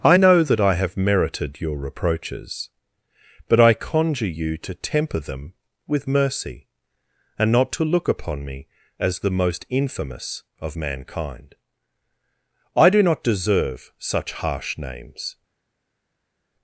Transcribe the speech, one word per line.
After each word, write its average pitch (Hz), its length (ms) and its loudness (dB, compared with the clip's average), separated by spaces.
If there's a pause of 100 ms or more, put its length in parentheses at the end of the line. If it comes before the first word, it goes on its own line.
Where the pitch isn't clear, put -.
I 160 140 6
know 185 280 6
that 123 180 2
I 98 140 4
have 90 200 -2
merited 90 640 0
your 78 160 -4
reproaches, 69 920 -4 (800)
but 113 100 6
I 117 140 8
conjure 147 600 -2
you 80 260 -4
to - 180 -10
temper - 420 -2
them 73 360 -8 (340)
with 143 180 -2
mercy, 135 640 -2 (680)
and 110 140 0
not 123 240 2
to 160 100 -4
look 165 240 0
upon 73 360 -4
me 67 240 -10 (320)
as 92 200 0
the 98 120 0
most 90 380 0
infamous 107 720 -4 (160)
of 78 180 -6
mankind. 71 800 -8 (1200)
I 147 140 6
do 202 140 4
not 170 200 0
deserve 92 760 0
such - 360 -4
harsh - 440 -6
names. 64 600 -12 (1300)